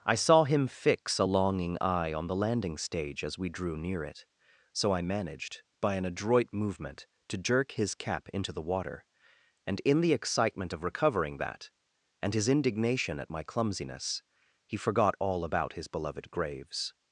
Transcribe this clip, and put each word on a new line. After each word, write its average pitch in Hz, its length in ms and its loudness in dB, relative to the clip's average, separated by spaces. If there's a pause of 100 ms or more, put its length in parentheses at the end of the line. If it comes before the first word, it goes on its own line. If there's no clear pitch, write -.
I 110 120 4
saw 160 300 8
him 139 200 2
fix - 540 0
a 101 60 6
longing 95 580 2
eye 87 320 0
on 80 140 -4
the 92 80 -2
landing 101 420 0
stage 73 440 -6
as 78 160 -6
we 90 120 -2
drew 82 260 -4
near 85 260 -4
it, 73 220 -10 (480)
so 101 220 2
I 90 80 2
managed, 87 600 -4 (200)
by 101 140 2
an 92 100 -2
adroit 104 460 2
movement, 92 540 -6 (220)
to - 80 -2
jerk 120 360 0
his 101 220 -2
cap - 360 -6
into 95 220 -4
the 80 100 -6
water, 80 420 -4 (640)
and 95 140 -2
in 143 200 4
the 170 140 4
excitement 110 600 0
of 82 120 -6
recovering 87 540 0
that, - 340 -8 (500)
and 98 140 0
his 107 120 2
indignation 120 720 2
at 67 100 -10
my 78 120 -6
clumsiness, 76 800 -4 (460)
he 107 100 -6
forgot 104 420 2
all 92 240 0
about 80 300 0
his 82 140 -8
beloved 76 420 -6
graves. 73 640 -6 (180)